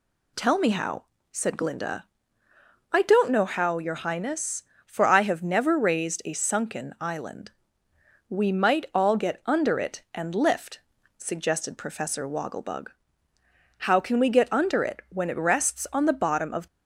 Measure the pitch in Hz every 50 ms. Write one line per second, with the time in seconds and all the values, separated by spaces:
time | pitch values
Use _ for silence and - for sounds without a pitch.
0 | _ _ _ _ _ _ _ - - 233 302 392 370 233 202 170 - - - -
1 | _ _ _ _ _ _ - - - 185 170 165 160 160 139 - - - - -
2 | - _ _ _ _ _ _ _ _ _ _ _ _ _ _ _ _ _ - 359
3 | 370 - 415 480 453 254 254 220 190 185 - 190 175 175 170 170 160 165 165 160
4 | - 170 165 165 185 262 311 320 - - - - _ _ _ _ _ _ - -
5 | 208 - 185 196 208 202 175 165 180 175 180 208 254 311 339 311 233 180 165 165
6 | 165 165 165 - - 160 156 - - - 208 214 226 220 - 123 127 139 - _
7 | 160 170 170 156 127 98 - - - - _ _ _ _ _ _ _ _ _ _
8 | _ _ _ _ _ _ 196 185 208 196 190 190 190 214 277 320 - - - 190
9 | 190 202 220 214 202 180 - - _ - 277 330 311 240 160 120 - - - -
10 | _ _ - - 165 170 170 202 285 - - - - - - - _ _ _ _
11 | _ _ _ _ - - 175 165 - 160 160 160 - - - - - 147 - -
12 | 156 151 - 147 135 139 147 151 - - - - - - 82 69 - - _ _
13 | _ _ _ _ _ _ _ _ _ _ _ _ _ _ _ _ - - 185 190
14 | 185 - 240 240 254 262 220 254 226 - - 254 330 381 311 214 - - - -
15 | _ _ - 185 180 170 - - 160 170 196 285 285 - - - - - - 277
16 | 294 320 285 - 180 160 151 151 160 151 - 165 175 _ _ _ _